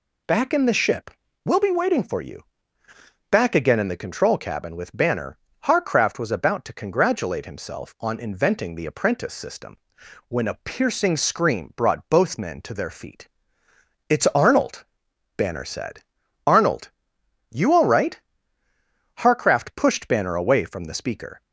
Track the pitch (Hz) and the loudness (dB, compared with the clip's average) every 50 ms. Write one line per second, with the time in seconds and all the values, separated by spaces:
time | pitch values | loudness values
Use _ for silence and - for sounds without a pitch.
0 | _ _ _ _ _ - 160 208 262 - - 285 269 240 220 - - - 151 - | _ _ _ _ _ -2 0 0 0 0 0 2 2 2 2 2 0 0 0 -2
1 | _ - _ _ _ _ _ _ _ - 311 392 392 403 349 349 349 370 359 269 | _ -16 _ _ _ _ _ _ _ 0 2 2 2 2 0 0 0 0 0 0
2 | 180 - - 90 71 64 50 - - _ _ _ _ _ _ _ _ _ - - | 0 -2 -6 -6 -6 -8 -14 -16 -18 _ _ _ _ _ _ _ _ _ -20 -20
3 | - _ _ _ _ _ - 208 247 240 - 165 117 131 120 110 104 95 90 - | -20 _ _ _ _ _ 4 4 4 4 2 2 4 4 4 4 2 -2 -4 -6
4 | - 95 82 - 190 220 220 - - 101 80 76 - 85 85 82 87 - - 107 | -8 -12 -2 0 2 2 2 0 -4 -6 -6 -6 -8 -8 -10 -10 -12 -12 -2 -2
5 | 147 170 127 85 71 67 71 _ _ _ _ _ - - 311 349 339 - - 135 | 0 0 0 -2 -6 -10 -14 _ _ _ _ _ 0 2 2 2 2 2 2 2
6 | 113 104 - - 117 104 110 90 - 156 202 - _ - - - 104 98 90 120 | 2 2 0 -4 -4 -4 -4 0 0 -2 -2 -2 _ -14 -14 -12 -12 -6 0 0
7 | 165 233 - - - 90 90 80 - - 73 - - - - 69 65 - _ _ | 2 2 0 -2 -2 -4 -4 -6 -6 -10 -14 -14 -12 -12 -10 -10 -12 -14 _ _
8 | - 110 113 104 120 110 98 92 135 180 214 - - 85 82 82 85 - _ - | -6 -6 -6 -6 -8 -8 -2 0 0 0 0 -2 -6 -8 -8 -8 -8 -10 _ -2
9 | - 208 240 - - - - - - - - - - - - _ _ _ _ _ | -2 -2 -2 -2 -6 -10 -10 -10 -12 -12 -12 -14 -16 -16 -18 _ _ _ _ _
10 | - - - - _ _ 117 120 113 104 - _ _ - - - 262 247 - - | -20 -20 -20 -20 _ _ -2 -2 -2 -2 -4 _ _ -14 -4 -2 -2 -2 0 0
11 | - 190 165 139 - - - - 170 165 120 92 73 - _ - 117 107 82 76 | 0 0 0 0 -2 -4 -2 0 0 0 0 0 -6 -12 _ 0 2 2 2 0
12 | - _ 156 170 185 - - - 101 85 73 67 - - 117 95 92 80 - - | 0 _ 4 4 4 2 -2 -8 -8 -8 -10 -12 -12 -10 -8 -6 -6 -8 -8 -12
13 | - - - - - _ _ _ _ _ _ _ _ _ _ _ _ _ _ _ | -16 -18 -18 -20 -20 _ _ _ _ _ _ _ _ _ _ _ _ _ _ _
14 | _ _ 151 147 - - - 143 151 220 285 240 64 - - - - _ _ _ | _ _ 0 2 2 2 4 6 6 6 6 4 2 0 -10 -18 -20 _ _ _
15 | _ _ _ _ _ _ _ - 107 92 80 69 64 - - - - - - - | _ _ _ _ _ _ _ -4 -4 -2 -2 -8 -10 -10 -10 -10 -10 -10 -12 -16
16 | _ _ _ _ _ _ _ _ _ 147 165 214 214 127 69 - - - _ _ | _ _ _ _ _ _ _ _ _ 4 4 6 4 4 -2 -2 -10 -20 _ _
17 | _ _ _ _ _ _ _ _ _ _ - 120 175 262 339 349 285 143 113 135 | _ _ _ _ _ _ _ _ _ _ -4 -2 2 4 4 4 4 4 4 4
18 | 240 339 - _ _ _ _ _ _ _ _ _ _ _ _ _ _ _ _ _ | 2 0 -6 _ _ _ _ _ _ _ _ _ _ _ _ _ _ _ _ _
19 | _ _ _ - - 143 - - - 190 139 117 - - _ - - 143 - - | _ _ _ 2 2 2 2 4 4 2 2 4 0 -8 _ 0 0 0 0 0
20 | - _ 131 107 95 90 85 87 90 104 139 120 85 - - 95 85 78 - - | -2 _ 0 0 0 -2 -2 -2 2 2 2 2 2 -4 -8 -10 -10 -8 -10 -8
21 | _ 127 110 - - - - - _ _ | _ -6 -8 -6 -10 -16 -16 -20 _ _